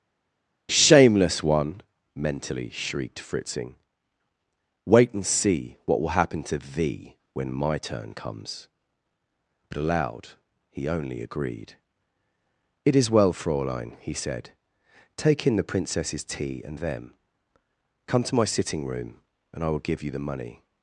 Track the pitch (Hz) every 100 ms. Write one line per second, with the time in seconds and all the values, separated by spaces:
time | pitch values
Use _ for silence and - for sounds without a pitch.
0 | _ _ _ _ _ _ - - - 151
1 | 127 104 87 - 80 76 73 98 _ _
2 | _ 69 76 69 - 64 60 - - 73
3 | 60 - - 71 - - 62 67 _ _
4 | _ _ _ _ _ _ _ _ - 113
5 | 123 101 92 - 104 80 62 - - 62
6 | 80 90 82 85 73 76 67 69 76 50
7 | - _ _ - 65 65 76 73 - 58
8 | 53 - 60 53 52 - - _ _ _
9 | _ _ _ _ _ _ _ - 78 85
10 | 65 57 - - _ _ _ - 69 85
11 | 67 62 58 76 67 57 55 - _ _
12 | _ _ _ _ _ _ _ _ 147 139
13 | 113 110 98 80 87 71 67 62 58 -
14 | - 76 - 62 - _ _ _ _ -
15 | _ - 156 151 135 104 - 98 78 87
16 | 80 78 - - 71 65 - 76 82 62
17 | 60 _ _ _ _ _ _ _ _ _
18 | - 123 120 127 107 - 95 80 67 62
19 | 58 58 _ _ _ - 82 76 76 80
20 | 76 69 71 67 60 57 _ _